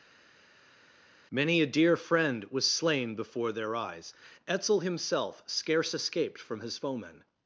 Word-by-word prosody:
Many 160 +5 +4
a 150 - +3
dear 165 +5 +5
friend 155 -9 +1
was 130 +4 +2
slain 135 -9 +2
before 115 +1 -4
their 110 0 -4
eyes. 85 -8 -7 0.3
Etzel 195 +3 +2
himself 170 -2 -2
scarce 165 +1 0
escaped - - -2
from 110 -2 -9
his 115 -1 -6
foemen. 130 -7 -8
140 Hz, 130 wpm, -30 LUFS, 115-165 Hz, 0.3 s, dear